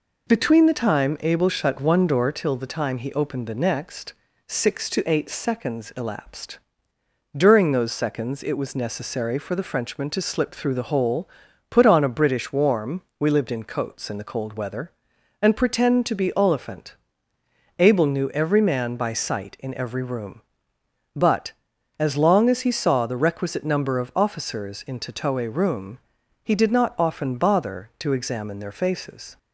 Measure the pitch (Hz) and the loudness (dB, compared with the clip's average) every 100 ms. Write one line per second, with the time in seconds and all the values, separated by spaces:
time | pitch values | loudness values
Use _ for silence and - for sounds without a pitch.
0 | _ _ _ 226 - 320 320 320 233 151 | _ _ _ 0 6 6 6 4 2 2
1 | 135 151 165 165 180 - 147 - 143 175 | 0 -2 -2 2 0 2 -2 0 2 4
2 | 180 131 127 - 160 131 131 160 143 127 | 4 2 0 -2 -4 -4 -6 -4 -4 -4
3 | 131 143 147 131 113 110 180 143 175 - | -4 -4 -4 -4 -6 -2 0 0 -6 -16
4 | - - _ _ - - 214 - - - | -16 -20 _ _ -8 -2 0 -2 -4 -4
5 | - 156 147 - - 220 131 117 110 - | 0 -2 -2 -6 -6 -4 -6 -8 -10 -8
6 | 117 101 - - - - _ _ _ _ | -6 -8 -12 -16 -16 -18 _ _ _ _
7 | _ _ _ 143 185 220 170 131 117 - | _ _ _ 2 6 6 6 2 0 -2
8 | 113 - 120 139 - 131 139 135 117 - | -4 -4 -6 -6 -4 -4 -4 -4 -6 -6
9 | - 131 117 131 - 180 - 139 117 - | -8 -4 -2 -4 -4 -6 -2 -4 -4 -6
10 | 143 196 - - 147 - 143 127 120 143 | -6 -4 -4 -4 -4 -2 -2 -2 -2 0
11 | 120 135 - - _ _ _ 233 247 165 | 0 -2 -6 -20 _ _ _ 6 8 8
12 | 139 117 147 127 - 139 147 113 110 180 | 4 2 2 2 -2 0 2 0 -4 -8
13 | _ _ 151 147 123 117 113 - - - | _ _ 2 2 0 -6 -6 -6 -6 -8
14 | - 104 104 117 107 104 101 104 170 _ | -8 -8 -6 -6 -6 -6 -6 -6 -10 _
15 | _ _ _ _ 214 220 247 240 247 247 | _ _ _ _ 2 2 0 2 2 2
16 | 240 196 190 - 196 143 - 90 - - | 0 -2 -2 2 2 2 -4 -14 -16 -20
17 | _ _ _ _ _ _ _ - 185 196 | _ _ _ _ _ _ _ 4 6 6
18 | 147 139 135 147 160 208 202 135 120 120 | 4 2 -2 -2 2 2 2 0 -2 -4
19 | 117 113 - 117 98 - 131 127 123 127 | -4 -4 -4 -4 -6 -12 -10 -6 -6 -4
20 | 127 120 101 104 _ _ _ _ _ _ | -4 -6 -8 -14 _ _ _ _ _ _
21 | _ 147 170 123 - _ _ _ _ - | _ 2 2 2 -4 _ _ _ _ -4
22 | 151 135 160 190 240 247 247 - 180 131 | -2 4 6 6 4 2 -2 0 2 2
23 | 117 123 160 - 175 - 151 147 135 127 | 0 0 0 0 -6 -4 -2 0 0 -2
24 | 123 - 208 - - 113 101 104 - 127 | -2 0 0 -2 -8 -8 -8 -10 -10 -10
25 | - - 147 131 117 120 190 113 95 120 | -10 -6 -2 -2 -4 -2 -2 -2 -8 -14
26 | _ _ _ _ - 208 220 247 240 - | _ _ _ _ -4 2 2 2 0 0
27 | 165 - 139 123 175 196 104 95 107 _ | -2 0 -6 0 2 2 0 -10 -14 _
28 | 147 131 127 117 107 101 101 - 185 185 | -4 -2 -2 -6 -6 -8 -10 -4 -4 -2
29 | - - - - _ | -8 -18 -20 -20 _